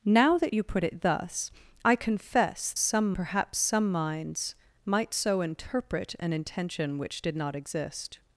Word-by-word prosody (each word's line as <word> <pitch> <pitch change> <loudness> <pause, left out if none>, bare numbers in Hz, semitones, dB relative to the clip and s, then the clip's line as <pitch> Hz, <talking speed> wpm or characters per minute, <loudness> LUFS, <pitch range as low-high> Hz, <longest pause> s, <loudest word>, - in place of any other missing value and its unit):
"Now 235 +11 +7
that 330 -8 0
you 215 -1 +1
put 190 -1 -2
it 170 +1 -3
thus, 175 -1 0 0.3
I 235 +1 +8
confess 220 -4 0
some 215 -2 +4
perhaps 185 +2 -1
some 215 -2 +4
minds 155 - -3 0.3
might 205 +3 +1
so 195 -4 +2
interpret 170 - -4
an 170 -1 -2
intention 155 -2 -4
which 140 - -6
did 165 -2 -2
not 145 -2 -3
exist. 140 0 -6
180 Hz, 150 wpm, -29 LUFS, 160-215 Hz, 0.3 s, I